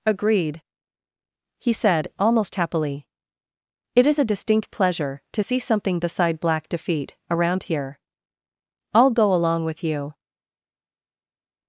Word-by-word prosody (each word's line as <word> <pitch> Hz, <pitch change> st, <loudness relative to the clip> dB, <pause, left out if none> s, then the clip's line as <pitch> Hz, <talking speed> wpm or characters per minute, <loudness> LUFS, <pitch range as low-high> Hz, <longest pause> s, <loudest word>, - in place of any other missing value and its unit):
"Agreed," 195 Hz, -7 st, 0 dB, 1.0 s
he 240 Hz, -, +1 dB
said, 180 Hz, -8 st, +1 dB
almost 220 Hz, -1 st, +2 dB
happily. 155 Hz, -6 st, -2 dB, 0.9 s
"It 250 Hz, +3 st, +7 dB
is 300 Hz, 0 st, +4 dB
a 285 Hz, -, +4 dB
distinct 215 Hz, 0 st, 0 dB
pleasure 160 Hz, -8 st, -1 dB
to 210 Hz, -, +1 dB
see 250 Hz, +5 st, +1 dB
something 210 Hz, -7 st, 0 dB
beside 170 Hz, -1 st, 0 dB
black 160 Hz, -2 st, -1 dB
defeat 160 Hz, -3 st, -4 dB, 0.2 s
around 170 Hz, +2 st, 0 dB
here. 140 Hz, -5 st, -5 dB, 0.9 s
I'll 245 Hz, +5 st, +7 dB
go 215 Hz, -5 st, +3 dB
along 165 Hz, -2 st, +1 dB
with 160 Hz, +2 st, -6 dB
you." 150 Hz, -2 st, -4 dB
175 Hz, 120 wpm, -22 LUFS, 160-215 Hz, 1.0 s, It